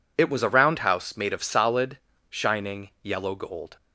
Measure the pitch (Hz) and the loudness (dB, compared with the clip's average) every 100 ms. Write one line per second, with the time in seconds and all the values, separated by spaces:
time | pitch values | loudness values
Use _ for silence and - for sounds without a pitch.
0 | _ - 160 135 110 127 147 160 104 92 | _ 0 0 2 4 6 6 4 0 0
1 | - - 104 92 - 117 113 120 131 139 | -2 -6 -4 -4 -2 2 2 2 -2 -6
2 | _ _ _ - 110 107 101 101 101 _ | _ _ _ -4 0 0 -4 -8 -12 _
3 | 98 95 95 98 92 87 78 - _ | -6 -4 -4 -6 -8 -10 -12 -18 _